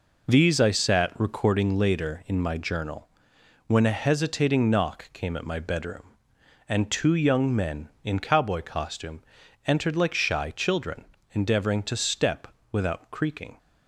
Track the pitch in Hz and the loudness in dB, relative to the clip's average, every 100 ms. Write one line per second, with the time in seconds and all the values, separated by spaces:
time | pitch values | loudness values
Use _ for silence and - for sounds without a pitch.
0 | _ _ - 127 170 143 113 101 - 95 | _ _ 4 6 6 4 2 2 2 4
1 | 87 - 107 - 107 101 101 98 101 90 | 2 0 -4 2 2 4 2 2 0 0
2 | 78 80 - 95 85 82 85 87 76 73 | -4 -8 -4 -2 -2 -2 -4 -6 -6 -10
3 | _ _ _ _ _ _ - 110 110 107 | _ _ _ _ _ _ 0 4 4 0
4 | 139 147 156 - 143 135 113 107 80 - | 0 0 -2 0 2 2 4 2 0 -6
5 | - - 90 82 80 82 80 85 85 - | -20 -8 -6 -6 -6 -8 -4 -4 -6 -12
6 | - _ _ _ _ _ - 104 101 - | -18 _ _ _ _ _ -4 -2 -2 0
7 | 156 170 143 131 135 120 85 73 76 _ | 2 2 2 2 2 0 -2 -4 -12 _
8 | 104 98 - 156 117 85 - 80 76 - | -4 -4 2 2 2 -6 -4 -6 -6 -10
9 | 80 80 _ - - _ - 147 165 160 | -12 -14 _ -20 -20 _ -2 0 0 -2
10 | 170 - - 78 73 - - 185 85 - | -2 0 -2 -2 -4 -4 -2 -2 -4 -12
11 | - _ _ 107 98 107 104 104 101 117 | -16 _ _ -4 2 2 2 -2 -2 -4
12 | - - 113 78 - _ _ 107 92 - | -4 0 -2 -2 -14 _ _ -2 -2 -4
13 | _ - 156 - - - _ _ | _ -6 -6 -6 -16 -18 _ _